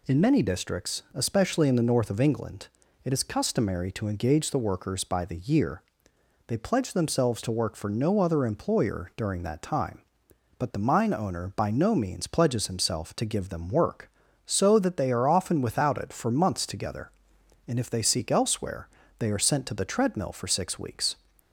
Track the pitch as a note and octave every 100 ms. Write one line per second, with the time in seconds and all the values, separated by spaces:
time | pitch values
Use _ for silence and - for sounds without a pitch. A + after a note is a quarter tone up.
0 | - C3+ A3 C#4 G#2 F2+ - F2 - -
1 | _ - - G3+ F#3 - D3 B2 A#2 A#2+
2 | G#2+ G2+ C#3+ A2 - G2 - _ _ _
3 | - C3 - C4+ C#4 - G#2 F2+ F#2 -
4 | G#2+ G#2 A#2+ D3+ - C#3 G#2+ F#2 F#2+ F#2
5 | - F2+ F2 F2+ G2 D#3 D#2+ - _ _
6 | _ _ _ _ - A#2 - B3+ B3+ F#3+
7 | D#3 - B2 A#2 - A2+ A2 - G#2 G#2+
8 | D3+ G#3 F3 D#3 A#2+ G#2+ - G#3+ A#2 -
9 | F2+ - G#2+ F2+ E2+ D#2 - D3 E2+ -
10 | _ _ _ _ _ _ - G2+ A2 E3+
11 | A3 D3 G#2 F2 F#2+ - G#2+ A2+ G3 G3+
12 | F#2+ F2+ - - E3 A#2 - F#2 - E2
13 | D#2+ - A2 G#2+ F#2 E2+ F2 C3+ D3+ -
14 | - _ _ _ - - G3 A3 F#3 F3
15 | C3 A#2+ C3 F3+ - D#3+ B2 C#3 D3 B2
16 | - - A#2 B2+ F3+ - - G2 D2+ C#2
17 | - _ _ _ _ _ - B2 A#2 A#2
18 | G#2+ B2+ G#2+ D#3+ B3+ - - - - _
19 | _ _ A2 G#2 - C#3+ B2+ G#2 F#2+ -
20 | C4+ G#3 F2 - F#2 - F2 - F2+ -
21 | - - _ _ _